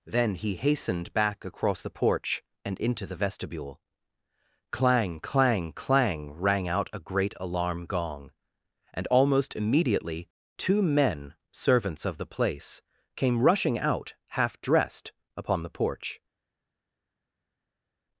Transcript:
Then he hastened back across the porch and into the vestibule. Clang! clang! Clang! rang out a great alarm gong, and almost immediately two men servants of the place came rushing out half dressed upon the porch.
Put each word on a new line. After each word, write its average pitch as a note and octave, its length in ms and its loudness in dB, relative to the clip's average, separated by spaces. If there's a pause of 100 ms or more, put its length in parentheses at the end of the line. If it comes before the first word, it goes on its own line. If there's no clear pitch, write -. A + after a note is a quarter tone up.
Then G#2+ 300 2
he G2 200 -2
hastened A2+ 580 0
back G#2+ 320 0
across G2 380 0
the G2+ 100 -8
porch - 520 0 (220)
and G2+ 140 -4
into A2+ 260 -2
the E2+ 120 -8
vestibule. D#2+ 640 -4 (920)
Clang! A#2 480 2
clang! A2+ 520 2
Clang! F2+ 600 0
rang F#2 360 0
out F#2 260 0
a F#2 60 -8
great F#2+ 400 0
alarm F2 460 -2
gong, D#2 460 -4 (600)
and F#2 140 -4
almost C3+ 500 4
immediately G#2+ 720 0 (300)
two G#3 240 2
men B2 520 2 (180)
servants A2+ 520 2
of E2+ 140 -2
the F2 80 -4
place - 560 -4 (340)
came A#2+ 260 2
rushing D3 360 2
out C3+ 360 -4 (160)
half A#2+ 300 -2
dressed - 540 0 (240)
upon F2+ 240 -2
the E2 80 -6
porch. - 500 -4 (2000)